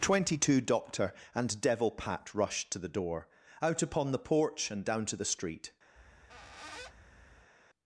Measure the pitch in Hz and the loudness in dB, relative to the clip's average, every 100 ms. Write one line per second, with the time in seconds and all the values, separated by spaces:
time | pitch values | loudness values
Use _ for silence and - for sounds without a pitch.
0 | - 196 170 156 - 135 113 117 - - | 4 2 2 2 6 6 6 2 2 -2
1 | 98 - - 117 120 107 135 113 113 - | -2 -2 -6 -2 -2 2 2 4 2 0
2 | 110 90 - 101 101 - - 101 85 101 | -4 -4 -4 -2 0 -2 -6 -6 -4 -4
3 | 87 82 - _ - - 160 165 160 160 | -2 -4 -8 _ -20 -4 -2 0 0 0
4 | 139 131 - 156 156 - - 104 95 110 | 0 -2 2 2 2 0 -4 -4 -2 -2
5 | 107 92 98 - 90 80 - _ - - | -2 -4 -4 -2 -4 -6 -14 _ -20 -20
6 | - - - - - - 320 440 508 - | -20 -20 -20 -20 -18 -16 -14 -14 -16 -18
7 | - - - - - - _ _ | -20 -20 -20 -20 -20 -20 _ _